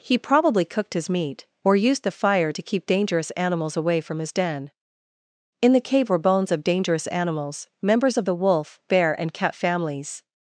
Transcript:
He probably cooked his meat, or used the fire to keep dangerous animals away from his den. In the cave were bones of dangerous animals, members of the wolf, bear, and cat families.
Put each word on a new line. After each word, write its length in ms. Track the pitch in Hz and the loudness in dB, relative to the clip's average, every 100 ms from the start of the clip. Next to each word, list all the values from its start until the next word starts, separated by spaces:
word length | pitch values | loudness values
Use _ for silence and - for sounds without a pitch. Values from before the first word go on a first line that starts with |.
He 140 | - 247 | 0 -2
probably 480 | - 285 320 208 | 2 2 4 2
cooked 300 | 170 - 202 | 0 -4 -4
his 160 | 175 160 | -6 -2
meat, 340 | 180 151 - - _ | -4 -4 -8 -18 _
or 120 | 196 | 2
used 260 | 196 233 269 | 4 2 0
the 100 | 196 | -4
fire 400 | - 202 196 156 | 0 0 2 0
to 120 | 151 | -4
keep 240 | - 190 - | -4 -6 0
dangerous 460 | 185 208 170 156 | 0 0 -2 -4
animals 440 | - 180 170 156 165 | -4 -2 -2 -2 -2
away 240 | 160 165 | -2 -2
from 200 | - 160 | -2 -8
his 120 | 160 | -4
den. 400 | - 180 147 139 _ _ _ _ _ _ _ _ _ | -4 -4 -4 -10 _ _ _ _ _ _ _ _ _
In 140 | 247 | 4
the 80 | 262 | 4
cave 260 | - 269 254 | 4 0 2
were 100 | 175 | 2
bones 340 | 190 190 190 | 2 2 0
of 120 | 165 | -2
dangerous 420 | 165 180 185 160 - | 0 0 0 -2 -2
animals, 600 | 180 175 156 143 147 - _ | -4 -2 -4 -6 -10 -16 _
members 340 | - 226 269 233 | 0 2 2 0
of 80 | |
the 100 | 190 | -2
wolf, 460 | 175 190 165 151 - _ | 0 2 2 -2 -16 _
bear, 240 | 185 165 | 2 2
and 220 | - 165 | 0 -6
cat 200 | - 185 | -2 -4
families. 720 | - 180 175 160 143 143 - _ _ | -2 -2 -2 -4 -6 -10 -16 _ _